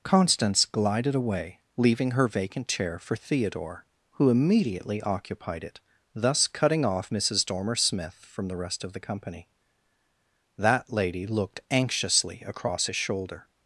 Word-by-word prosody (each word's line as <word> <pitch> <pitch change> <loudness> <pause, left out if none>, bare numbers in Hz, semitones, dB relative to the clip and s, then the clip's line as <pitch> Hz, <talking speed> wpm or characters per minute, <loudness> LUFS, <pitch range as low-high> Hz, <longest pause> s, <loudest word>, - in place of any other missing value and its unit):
Constance 125 - +5
glided 110 +6 0
away, 95 -10 -3 0.2
leaving 120 +1 +3
her 130 +1 +3
vacant 110 +4 -5
chair 85 -4 -2
for 115 - -5
Theodore, 115 -3 -4 0.3
who 140 - +4
immediately 120 - +2
occupied 100 -2 -6
it, - - -13 0.4
thus 125 +6 +4
cutting 155 0 +1
off 95 -4 -2
Missus 105 -2 +2
Dormer 100 +5 -4
Smith - - +1
from 95 - -10
the 90 -1 -7
rest 90 +1 -5
of 95 - -11
the - - -11
company. 95 -4 -10 1.1
That - - +2
lady 95 -3 -2
looked 105 -3 -4
anxiously 130 -3 +2
across - - -2
his - - -3
shoulder. 95 -2 -4
105 Hz, 140 wpm, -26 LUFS, 95-125 Hz, 1.1 s, Constance